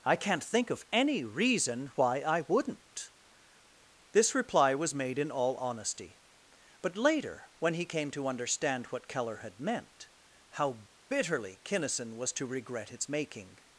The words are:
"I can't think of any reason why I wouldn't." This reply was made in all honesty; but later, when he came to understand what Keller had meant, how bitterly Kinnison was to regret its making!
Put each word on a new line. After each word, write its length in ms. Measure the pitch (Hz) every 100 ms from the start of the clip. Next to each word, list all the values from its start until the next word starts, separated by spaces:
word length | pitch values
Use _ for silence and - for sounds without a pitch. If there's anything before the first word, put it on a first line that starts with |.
"I 120 | 127
can't 280 | 175 208 170
think 260 | - 233 247
of 140 | 139 -
any 320 | 220 285 247
reason 680 | 113 117 247 214 135 117 135
why 260 | - 123 131
I 200 | 147 170
wouldn't." 680 | 151 208 277 - - - - - - - - - - - - - -
This 240 | 202 220
reply 400 | 269 240 175 139
was 200 | 135 160
made 240 | 143 131 131
in 120 | 147
all 260 | 131 127 123
honesty; 640 | 127 117 101 - 87 - - - - - - -
but 160 | 185 180
later, 540 | 277 311 117 80 - -
when 160 | 165
he 100 | 165
came 260 | 175 160 147
to 160 | 143 135
understand 600 | 123 120 - 151 127 117
what 200 | 123 -
Keller 300 | 139 117 107
had 220 | 113 95
meant, 500 | 156 233 - - - - - - -
how 360 | - 143 117 104 - -
bitterly 520 | 277 175 147 98 95
Kinnison 540 | - 202 139 - 117 113
was 160 | 127
to 120 | -
regret 460 | 131 131 113 120 104
its 180 | 120 -
making! 520 | 147 147 110 92 90 -